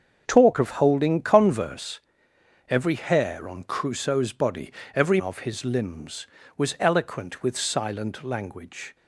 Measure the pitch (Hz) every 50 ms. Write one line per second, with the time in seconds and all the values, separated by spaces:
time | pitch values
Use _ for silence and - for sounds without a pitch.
0 | _ _ _ _ _ - - 247 254 233 - - 127 - - - 147 143 143 139
1 | 147 156 160 170 - - - 214 214 196 135 110 85 71 65 - - - - -
2 | _ _ _ _ _ _ _ _ _ _ _ _ _ - - 127 127 170 156 -
3 | - - 180 156 120 90 82 82 85 92 92 92 90 - - - - 143 117 -
4 | - 147 139 135 131 110 - _ 143 113 90 78 67 - - - - - - 135
5 | 143 165 196 190 92 92 95 - - 123 107 - - 123 120 123 107 92 82 80
6 | 76 73 - - - _ _ - - - _ - 143 135 - - 190 170 170 175
7 | - - - 135 95 90 - - - 127 123 - - - - - 110 107 104 104
8 | 107 107 98 - - 127 127 110 101 90 - 90 87 87 - - - - _ _
9 | _